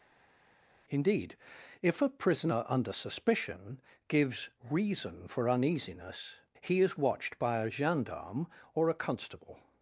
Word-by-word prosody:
Indeed, 145 +9 +1 0.5
if 175 - +2
a 280 - +5
prisoner 165 - +2
under 125 -3 0
suspicion 130 - -1 0.3
gives 145 -5 +2
reason 145 - -2
for 125 +4 0
uneasiness, 135 +4 -1 0.3
he 180 +1 +2
is 190 -3 +4
watched 135 -3 0
by 115 -2 +1
a 110 - -1
gendarme 145 0 -1 0.3
or 160 +1 +4
a - - +3
constable. - - -6
145 Hz, 115 wpm, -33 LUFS, 120-175 Hz, 0.5 s, a